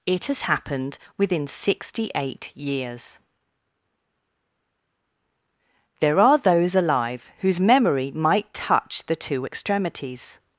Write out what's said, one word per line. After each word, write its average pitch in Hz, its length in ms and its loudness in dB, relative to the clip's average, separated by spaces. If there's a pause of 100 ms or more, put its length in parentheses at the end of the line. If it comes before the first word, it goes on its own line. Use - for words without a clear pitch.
It 180 200 0
has 277 160 -2
happened 143 560 -4 (200)
within 175 300 0
sixty - 680 -4
eight 139 400 -6
years. 131 640 -8 (2750)
There 151 180 4
are 262 180 6
those 175 380 2
alive 127 640 0
whose 185 220 0
memory 185 500 4
might 160 420 0
touch - 540 -2
the - 80 0
two 131 300 -4
extremities. 151 1000 -6 (180)